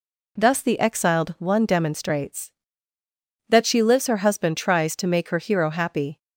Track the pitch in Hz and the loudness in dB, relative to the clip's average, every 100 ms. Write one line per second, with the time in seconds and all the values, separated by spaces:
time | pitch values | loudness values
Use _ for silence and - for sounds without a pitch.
0 | _ _ _ - 220 269 - 208 226 - | _ _ _ 0 2 2 -2 0 -2 0
1 | 185 165 160 - 175 208 220 175 160 151 | 0 0 -2 -6 -2 0 2 0 0 -4
2 | - 147 139 - - _ _ _ _ _ | -4 -4 -6 -12 -14 _ _ _ _ _
3 | _ _ _ _ _ 226 226 233 220 254 | _ _ _ _ _ 2 4 2 4 2
4 | 262 214 208 202 170 160 - 175 156 - | 2 0 0 0 -2 -2 0 0 0 -2
5 | 180 175 - 170 - 196 156 165 170 156 | -2 -2 -2 -6 -2 0 0 -2 -4 -4
6 | 143 139 _ | -6 -8 _